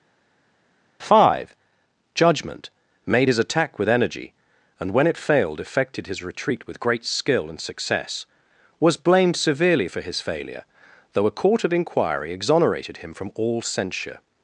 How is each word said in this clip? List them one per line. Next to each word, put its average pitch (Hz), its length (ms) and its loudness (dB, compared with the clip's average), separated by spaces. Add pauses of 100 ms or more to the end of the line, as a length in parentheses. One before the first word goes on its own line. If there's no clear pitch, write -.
(1000)
Five, 131 540 4 (580)
judgment, - 560 0 (380)
made 127 240 4
his 117 120 2
attack 151 400 -2
with 101 100 0
energy, 104 440 0 (480)
and 92 120 -4
when 135 140 2
it 165 120 0
failed 92 420 0
effected - 460 -4
his 90 160 -8
retreat 113 440 -6
with - 140 -14
great 117 240 -2
skill 95 460 -2
and 78 100 -12
success, - 640 -6 (560)
was 156 160 4
blamed 180 400 4
severely 147 520 0
for 90 120 -8
his 87 220 -8
failure, 69 420 -8 (480)
though 104 140 2
a 101 100 0
court 214 280 2
of 170 80 0
inquiry 85 600 -2
exonerated 104 640 2
him 82 160 -14
from 95 220 -10
all 117 260 -2
censure. - 600 -6 (220)